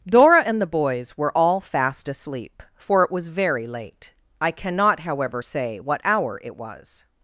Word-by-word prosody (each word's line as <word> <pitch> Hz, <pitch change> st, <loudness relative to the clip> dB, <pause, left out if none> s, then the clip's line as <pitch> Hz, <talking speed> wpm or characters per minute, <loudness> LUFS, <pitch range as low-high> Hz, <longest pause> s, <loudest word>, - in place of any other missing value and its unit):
Dora 295 Hz, -, +8 dB
and 225 Hz, -1 st, -1 dB
the 195 Hz, -, 0 dB
boys 130 Hz, -6 st, -3 dB
were 150 Hz, +1 st, -2 dB
all 170 Hz, +3 st, +4 dB
fast 135 Hz, -6 st, -2 dB
asleep, 135 Hz, -4 st, -5 dB
for 195 Hz, -3 st, +3 dB
it 180 Hz, -, -2 dB
was 180 Hz, -2 st, -5 dB
very 165 Hz, -9 st, -2 dB
late. 120 Hz, -3 st, -13 dB, 0.3 s
I 160 Hz, -, +1 dB
cannot, 190 Hz, +2 st, 0 dB
however, 140 Hz, -6 st, -5 dB
say 120 Hz, -2 st, -5 dB
what -, -, -4 dB
hour -, -, 0 dB
it -, -, -13 dB
was. -, -, -10 dB
160 Hz, 175 wpm, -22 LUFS, 130-190 Hz, 0.3 s, Dora